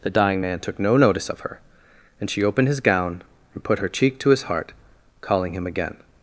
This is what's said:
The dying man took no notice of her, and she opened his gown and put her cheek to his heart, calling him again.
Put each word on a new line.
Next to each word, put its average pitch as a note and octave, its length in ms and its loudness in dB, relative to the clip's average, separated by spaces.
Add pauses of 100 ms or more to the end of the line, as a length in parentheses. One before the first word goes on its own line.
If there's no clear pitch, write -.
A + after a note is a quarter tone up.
The - 80 -4
dying G2 320 2
man F2+ 200 -4
took - 200 -8
no G#2 180 2
notice A#2+ 320 4
of - 120 -8
her, - 200 -10 (600)
and G#2 100 -6
she G2+ 120 -2
opened B2+ 260 2
his C#3 120 -2
gown F2+ 420 0 (300)
and - 100 -12
put G#2+ 160 0
her F#2+ 100 -4
cheek C3 320 0
to - 80 0
his C3+ 140 4
heart, - 300 -4 (480)
calling F#2 320 -2
him F2+ 140 -6
again. E2+ 300 -6 (260)